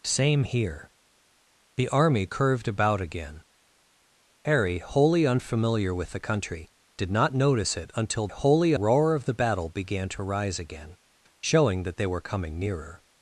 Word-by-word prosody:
"Same 140 +1 +3
here." 120 -3 -3 0.9
The 125 0 0
army 135 -8 +4
curved 130 -2 0
about 105 -2 +1
again. 80 -2 -10 1.0
Harry, 105 -13 +2
wholly 150 - +3
unfamiliar 115 -6 0
with 90 -2 -6
the - - -7
country, 90 -7 -5 0.3
did 95 -1 -4
not 115 +5 +3
notice 130 -6 +2
it 80 - -10
until 110 -1 -2
wholly 150 - +3
roar 145 +6 +4
of 140 -6 -4
the 135 - -1
battle 110 -8 -1
began 95 +2 -5
to 100 - -8
rise 100 -1 -3
again, 80 -3 -14 0.4
showing 135 - +3
that 90 -1 -8
they 100 - -1
were 90 -1 -4
coming 85 -5 -6
nearer. 95 -4 -7
105 Hz, 150 wpm, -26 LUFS, 90-130 Hz, 1.0 s, army